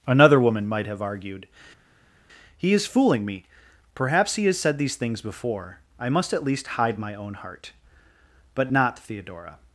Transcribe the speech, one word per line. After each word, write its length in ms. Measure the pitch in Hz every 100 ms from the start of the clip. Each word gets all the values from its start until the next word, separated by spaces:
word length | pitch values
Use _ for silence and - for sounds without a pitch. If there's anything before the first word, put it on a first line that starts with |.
| -
Another 320 | 131 151 143
woman 280 | 120 107 104
might 200 | 107 104
have 140 | 104
argued, 460 | 104 101 98 95 - _ - - _ _ _ _ _ - - _
"He 160 | 180
is 140 | 202 -
fooling 380 | 247 269 123
me; 200 | 101 98 _ _ _ _ _
perhaps 400 | - 131 165 202
he 100 | - 202
has 120 | 185
said 200 | 156 143
these 160 | 139
things 260 | - 120 110
before 580 | 107 - 120 104 90 - _ _
I 100 | 120
must 240 | 156 -
at 100 | 190
least 240 | 139 135 -
hide 320 | - 113 107
my 160 | 107
own 200 | 104 104
heart," 380 | 98 95 82 - _ _ _ _ _ _ _ _
but 180 | - 127
not 280 | 135 123 -
Theodora. 580 | - 104 95 87 85 73 _